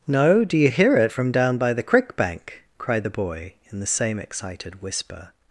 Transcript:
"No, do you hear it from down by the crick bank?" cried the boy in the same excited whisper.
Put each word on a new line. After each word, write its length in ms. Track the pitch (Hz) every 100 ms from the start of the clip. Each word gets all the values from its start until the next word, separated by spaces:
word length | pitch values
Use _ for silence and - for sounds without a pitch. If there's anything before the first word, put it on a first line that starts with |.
| -
"No, 360 | 139 147 208
do 140 | 214 160
you 120 | 143
hear 280 | 120 214 254
it 140 | 113
from 200 | - 127
down 260 | 127 127 123
by 160 | 123
the 100 | 120
crick 320 | - 254 254
bank?" 480 | - 92 82 - - _ _
cried 300 | - 113
the 80 | 104
boy 440 | 104 92 82 85 _ _
in 80 | 98
the 80 | 101
same 320 | - 117 104
excited 640 | - - 95 90 92 95
whisper. 460 | 95 - - 85 87 _ _